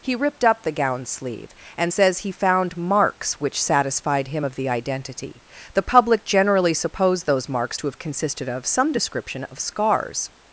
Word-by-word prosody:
He 260 -2 -1
ripped 285 0 -2
up 225 -1 +4
the 160 - -2
gown 130 -4 -2
sleeve, 125 -1 -8 0.3
and 170 0 0
says 185 0 +3
he 200 - -5
found 185 -1 +1
marks 195 0 +1
which 140 -2 -2
satisfied 140 0 +1
him 150 0 -3
of 135 -1 -4
the 135 0 -4
identity. 130 +2 -6 0.3
The 195 - +3
public 235 -2 +5
generally 195 -4 +4
supposed 185 +3 0
those 135 -4 0
marks 125 -2 -3
to 150 - -5
have 140 - -8
consisted 140 -3 -4
of 125 +1 -6
some 265 +5 +2
description - - -3
of - - -18
scars. 215 - -1
170 Hz, 175 wpm, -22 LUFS, 135-200 Hz, 0.3 s, public